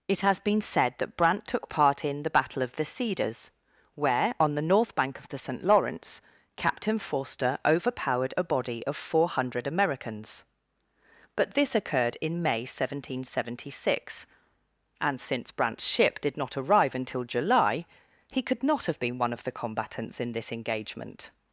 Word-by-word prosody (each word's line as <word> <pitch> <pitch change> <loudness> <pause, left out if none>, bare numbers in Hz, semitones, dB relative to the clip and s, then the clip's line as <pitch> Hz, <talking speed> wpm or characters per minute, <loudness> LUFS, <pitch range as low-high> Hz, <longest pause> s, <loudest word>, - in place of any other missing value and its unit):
It 195 -2 +2
has 195 -1 +4
been 210 +1 +1
said 125 - +2
that - - -5
Brant 175 +5 +3
took 245 - -3
part 140 -2 +4
in 145 -1 -3
the 160 - -1
Battle 140 - +2
of 125 -1 -3
the 155 - -1
Cedars, 190 - -1 0.4
where, - - +2
on 150 -2 +4
the 150 +2 -1
north 210 +6 +4
bank 135 0 0
of - - -19
the 140 - -8
Saint 130 -1 -2
Lawrence, 205 +3 +3 0.3
Captain 220 +1 0
Forster 135 -5 -2
overpowered 150 - +2
a 180 - +1
body 125 -8 -2
of 140 +2 -3
four 165 +1 +2
hundred 125 -2 -2
Americans; 135 - -1 0.9
but - - +1
this 285 -3 +4
occurred 130 - +1
in 165 +2 -2
May 125 -8 +1
seventeen 130 0 -3
seventy 125 +2 -4
six, - - 0 0.8
and - - 0
since - - -1
Brant's - - 0
ship - - +4
did 145 - -2
not 140 -4 -4
arrive 135 +1 +4
until 130 0 -3
July 125 - +3 0.5
he 260 - 0
could 260 0 -3
not 300 +1 +2
have 165 -3 -2
been 120 0 -2
one 120 -1 0
of 120 - -10
the 130 - -4
combatants 110 -1 -5
in 120 -1 -3
this 115 -1 -2
engagement. 115 -2 -6
140 Hz, 170 wpm, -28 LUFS, 125-180 Hz, 0.9 s, has